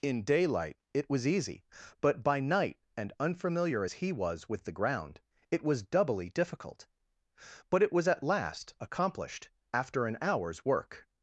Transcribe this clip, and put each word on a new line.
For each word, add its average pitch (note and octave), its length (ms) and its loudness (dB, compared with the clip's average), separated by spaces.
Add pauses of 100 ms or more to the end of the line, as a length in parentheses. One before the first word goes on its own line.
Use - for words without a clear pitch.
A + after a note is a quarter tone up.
In B2 220 -2
daylight, C3 540 2 (180)
it C#3 160 0
was C3 160 2
easy, D3 360 0 (380)
but C#3 220 4
by C#3+ 160 4
night, C#3 400 2 (180)
and G2+ 220 -6
unfamiliar E3+ 680 0
as F2+ 120 -2
he F#3 180 -4
was F2 360 -4
with G#2+ 140 -4
the - 80 -8
ground, F#2+ 500 -2 (300)
it E3 140 0
was C#3+ 180 2
doubly A2+ 460 0
difficult. - 580 -4 (840)
But F#3 140 6
it - 100 4
was E3+ 140 4
at F3+ 160 2
last C#3 560 -2
accomplished, - 720 -4 (220)
after B2 340 0
an A2+ 140 -2
hour's G#2 440 -2
work. - 440 -2 (140)